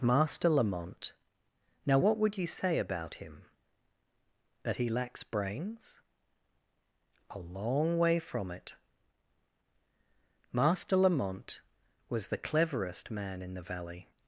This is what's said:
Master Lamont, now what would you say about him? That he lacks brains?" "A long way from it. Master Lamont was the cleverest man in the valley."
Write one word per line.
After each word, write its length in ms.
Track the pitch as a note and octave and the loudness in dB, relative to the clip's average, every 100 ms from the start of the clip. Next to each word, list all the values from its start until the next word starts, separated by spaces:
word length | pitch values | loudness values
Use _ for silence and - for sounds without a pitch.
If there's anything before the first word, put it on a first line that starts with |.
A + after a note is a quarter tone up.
Master 460 | B2 B2+ D#3 - F3 | 4 4 4 2 4
Lamont, 640 | D3+ A2 F2 F2 - - - _ _ _ _ _ _ | 4 4 0 -6 -8 -10 -10 _ _ _ _ _ _
now 140 | - C#3 | 2 4
what 200 | G3 A3 | 4 4
would 200 | G#3+ G3+ | 0 0
you 100 | F3 | -4
say 320 | - F#3 D3 | -2 0 0
about 360 | F#2+ F2+ D#2+ | 0 -4 -4
him? 300 | - F2 D#2 - _ _ _ _ _ _ _ _ _ _ _ | -10 -12 -14 -20 _ _ _ _ _ _ _ _ _ _ _
That 140 | A#2+ G#2+ | -4 0
he 120 | A#2+ | 0
lacks 360 | A#2 B2 - | 0 -2 -8
brains?" 760 | - G#2+ G2 A2 F#3+ A3+ - - _ _ _ _ _ _ _ _ _ _ _ _ _ | -4 -2 -2 -4 -6 -8 -16 -20 _ _ _ _ _ _ _ _ _ _ _ _ _
"A 80 | - | -10
long 580 | E2+ F#2+ A2 C#3 D#3+ E3+ | -8 -4 -2 0 2 2
way 240 | E3+ E3+ | 4 2
from 280 | - A#2 F#2 | 0 -4 -4
it. 240 | F2+ - - _ _ _ _ _ _ _ _ _ _ _ _ _ _ _ _ _ | -6 -12 -18 _ _ _ _ _ _ _ _ _ _ _ _ _ _ _ _ _
Master 420 | A#2+ C#3+ F3+ - | 2 4 2 2
Lamont 680 | F#3+ F#3+ D#3+ G2 F#2+ - - _ _ _ _ _ | 4 4 4 0 -4 -10 -12 _ _ _ _ _
was 200 | A#2 G#2 | -4 -2
the 80 | G#2+ | -4
cleverest 760 | - D3+ E3 C3+ F#2 - - | 0 0 2 0 -4 -6 -8
man 320 | G#2 G2 F#2 | -6 -4 -6
in 120 | F#2 | -6
the 60 | F#2 | -8
valley." 480 | F2 F2+ E2+ F2 - _ | -6 -6 -6 -10 -14 _